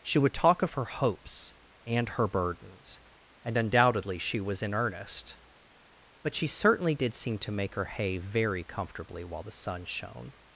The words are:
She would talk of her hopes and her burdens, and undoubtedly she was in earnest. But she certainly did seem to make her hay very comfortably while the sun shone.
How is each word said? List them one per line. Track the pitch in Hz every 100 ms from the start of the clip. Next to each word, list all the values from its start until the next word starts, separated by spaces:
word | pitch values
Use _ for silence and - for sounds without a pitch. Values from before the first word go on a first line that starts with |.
She | - 156
would | 139
talk | - 170 180
of | 180
her | -
hopes | 120 - 127 90 - - - - - -
and | 117 117 120
her | - 107
burdens, | 95 90 87 98 95 - - - - - -
and | - 117
undoubtedly | 110 120 123 110 98 87
she | - 113
was | 98 98
in | 104
earnest. | 104 117 90 101 - - - - - - - - - - -
But | 156
she | - 156
certainly | - 208 226 175
did | 151 123
seem | - - 107
to | -
make | 104 98
her | -
hay | 95 - 101 92
very | 95 113 110 92
comfortably | 85 - 92 - 98 87
while | 87 82
the | 101
sun | - - 90
shone. | 90 - 95 117 123 - -